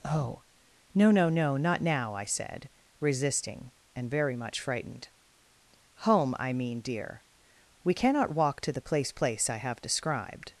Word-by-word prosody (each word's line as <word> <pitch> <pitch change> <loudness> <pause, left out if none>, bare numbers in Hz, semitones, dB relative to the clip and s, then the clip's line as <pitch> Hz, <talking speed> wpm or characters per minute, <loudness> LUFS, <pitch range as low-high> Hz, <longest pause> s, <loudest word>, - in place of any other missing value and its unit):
'Oh! 150 -4 -3 0.5
no, 210 +2 +8
no, 180 -5 +6
no 155 -4 +2
not 175 +5 +1
now,' 135 -11 0
I 100 0 -6
said, - - -4 0.3
resisting, 140 -3 -1 0.2
and 125 -1 -6
very 145 -2 0
much 115 -2 -5
frightened. - - -6 0.9
'Home, 195 - +4
I 130 0 -2
mean, 120 -2 -4
dear. 115 -4 -7 0.6
We 180 - +3
cannot 260 - +2
walk 150 -3 +2
to 150 - -2
the 135 -3 -7
place 145 -6 -1
place 110 +1 0
I 115 - -3
have 120 +1 -6
described. - - -2
140 Hz, 155 wpm, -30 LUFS, 125-165 Hz, 0.9 s, no